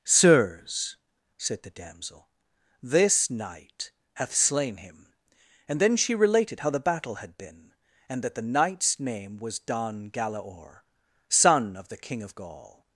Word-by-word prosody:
Sirs, - - +4 0.4
said - - -5
the - - -18
damsel, 85 0 -15 0.5
this 170 +10 +4
knight 105 - -11 0.2
hath - - -7
slain 140 -7 +2
him; - - -22 0.5
and 145 0 -5
then 215 +4 +4
she 235 +1 +1
related 220 0 +1
how 150 0 -2
the 145 - -2
battle 165 +3 -4
had 85 - -16
been, 85 -4 -20 0.4
and 130 -1 -7
that - - -6
the - - -7
knight's 160 +12 0
name 105 -6 -9
was 110 -2 -8
Don 110 -2 -7
Galaor, 105 - -9 0.5
son 100 -5 +5
of 95 -1 -18
the - - -13
King 120 -6 -10
of 100 -1 -15
Gaul. 90 -6 -19
115 Hz, 150 wpm, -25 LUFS, 100-150 Hz, 0.5 s, son